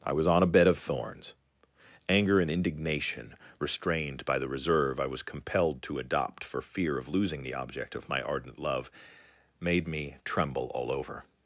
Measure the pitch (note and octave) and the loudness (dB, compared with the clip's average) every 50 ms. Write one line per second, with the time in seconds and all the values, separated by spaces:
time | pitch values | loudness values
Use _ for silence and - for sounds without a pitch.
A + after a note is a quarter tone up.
0 | - - C#2+ D#2 D#2 F2 E2+ F2 F2+ F2 E2 E3 F3 F2+ E2 - - - C#2+ B1 | -2 0 0 2 4 4 6 6 4 8 8 8 8 8 6 4 -2 -4 -4 -2
1 | A1+ G#1+ - B1+ - - - _ _ _ _ _ _ _ _ _ - - - - | -4 -6 -10 -12 -16 -18 -18 _ _ _ _ _ _ _ _ _ -20 -20 -20 -12
2 | _ - F#2 G2+ G#2 F#2+ G2 F#2+ F2 D2+ D#2 F2+ F2 F2 D#2 D2 D#2+ D#2 D2+ D2 | _ 2 2 4 4 6 6 4 4 4 0 0 0 0 -2 -2 -2 -2 -2 -2
3 | - - - - A1+ A1+ - - - - - _ D2 D2 - - - F2+ E2+ E2 | -2 -4 -6 -8 -12 -16 -20 -20 -20 -20 -6 _ -2 -2 -2 -2 0 0 0 0
4 | D#2 C#2+ C#2 C2 - - C2+ C2+ C2+ B1+ C2+ C2+ C2 E2 E2 D#2 C#2+ C2+ C2 C2+ | -2 -4 -6 -6 -2 0 0 0 0 -2 -4 -4 2 4 4 4 4 2 0 -2
5 | C2+ C2+ C2+ C2 - - - D2 - - - F#2+ E2+ D#2+ C#2+ B1+ - - D2 C2 | -2 -2 -4 -6 -8 -10 -10 -10 -8 0 2 2 2 2 0 -4 -8 -6 -6 -6
6 | B1+ B1+ D#2+ D2 B1+ - - - - - - C2 - - - F#2+ F2+ D#2 C#2+ C2 | -4 0 0 0 0 -2 -6 -12 -14 -8 -8 -8 -8 -6 -4 -2 -2 0 -2 -4
7 | B1 C2+ D#2 F#2+ G#2 F2+ D#2 C#2+ C2 B1+ C2 C2 B1+ A#1+ - C2+ A#1+ - - - | -4 0 0 0 2 0 -2 -6 -6 -8 -6 -8 -8 -8 -8 -8 -8 -8 -8 -12
8 | - - D2 C2+ - - D2 C#2 B1+ C2 A1 - D2+ D2+ C2 C2 C2 - - - | -6 -4 -4 -4 -2 -2 -4 -4 -4 -8 -12 -6 -4 -2 -2 -2 -4 -8 -18 -20
9 | - - - - - - _ _ _ _ _ _ F2 F2 F2 F2+ E2 E2 D#2+ D#2 | -20 -20 -20 -20 -20 -20 _ _ _ _ _ _ -2 2 2 2 0 0 -6 -6
10 | D2 C#2+ C#2+ - _ - - - D#2+ C#2+ B1+ C2 B1+ - - B1+ B1 A#1+ C2+ C2+ | -6 -8 -12 -10 _ -4 0 0 0 0 -2 -4 -4 -4 -4 -4 -2 -2 -2 -2
11 | - - - - - _ _ _ _ | -4 -6 -10 -14 -14 _ _ _ _